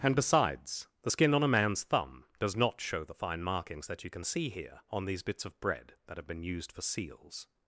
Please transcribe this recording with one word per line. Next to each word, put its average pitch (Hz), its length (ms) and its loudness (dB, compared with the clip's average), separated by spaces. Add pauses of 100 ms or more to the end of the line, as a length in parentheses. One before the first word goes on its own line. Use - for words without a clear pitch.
And 135 120 4
besides, 131 720 2 (160)
the 120 80 0
skin 147 240 4
on 143 100 6
a 147 40 4
man's 107 360 4
thumb 65 400 -2 (160)
does 101 160 0
not 117 240 2
show - 240 -4
the - 100 -12
fine 85 300 -4
markings 87 440 -4
that - 180 -8
you - 40 -8
can 90 140 -10
see 160 260 -2
here 90 300 -10 (120)
on 101 120 -2
these 95 200 -4
bits - 200 -6
of - 160 -12
bread - 360 -4 (120)
that 82 80 -10
have 82 120 -12
been 82 160 -8
used 87 280 -4
for - 100 -12
seals." - 680 -10 (180)